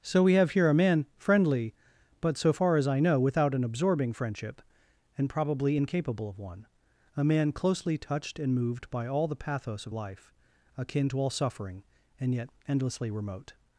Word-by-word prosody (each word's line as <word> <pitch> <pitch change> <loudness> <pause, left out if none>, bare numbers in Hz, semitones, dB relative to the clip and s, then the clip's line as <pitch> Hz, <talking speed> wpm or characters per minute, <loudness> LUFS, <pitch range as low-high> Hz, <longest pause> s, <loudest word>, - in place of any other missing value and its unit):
So 185 -1 +4
we 185 0 +7
have 185 -4 +6
here 175 -3 +4
a - - +4
man 165 -2 +4
friendly 145 - +3 0.5
but, 160 -5 0
so 160 +4 +4
far 175 +2 +2
as 145 -2 +3
I 135 -1 +1
know, 155 -3 +4
without 135 +2 +2
an 130 - 0
absorbing 135 +2 0
friendship 110 -2 -7 0.6
and 140 0 0
probably 145 -1 0
incapable 140 -8 -2
of 100 0 -14
one; 100 +2 -14 0.5
a 145 - 0
man 155 0 +3
closely 175 +1 -1
touched 145 +2 -6
and 135 -4 -1
moved 120 0 -3
by 120 -1 -5
all 145 +5 0
the 150 - -5
pathos 125 -8 -7
of 110 - -10
life, 100 - -10 0.4
akin 140 +2 -1
to 135 - -4
all 135 -1 0
suffering, 100 -8 -5 0.3
and 125 -2 -1
yet 120 +2 -6 0.2
endlessly 130 -4 -2
remote. 105 -3 -8
140 Hz, 185 wpm, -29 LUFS, 120-155 Hz, 0.6 s, we